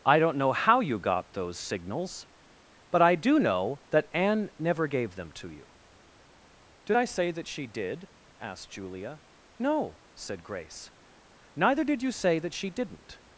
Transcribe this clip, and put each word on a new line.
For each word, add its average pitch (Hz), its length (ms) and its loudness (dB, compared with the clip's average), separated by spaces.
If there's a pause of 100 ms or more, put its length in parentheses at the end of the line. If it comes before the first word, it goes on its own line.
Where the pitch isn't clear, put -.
I 147 160 6
don't 156 180 4
know 135 140 4
how 226 280 4
you 143 200 0
got 90 340 -2
those 87 240 -6
signals, 104 680 -8 (640)
but 175 120 4
I 170 140 8
do 254 240 4
know 110 420 0 (100)
that 156 220 4
Anne 202 440 0
never 160 300 0
gave 120 280 -2
them 85 180 -10
to - 160 -12
you." 76 220 -18 (1120)
"Did 214 120 2
I 247 100 2
say 175 260 -2
that 165 160 -10
she 143 200 -10
did?" 113 420 -6 (300)
asked 98 320 -12
Julia. 98 500 -12 (380)
"No," 262 400 -4 (160)
said 90 280 -10
Grace, 87 480 -12 (640)
"neither 254 280 2
did 277 180 0
you 262 100 -2
say 170 280 0
that 170 140 -6
she 190 180 -8
didn't." - 480 -10 (180)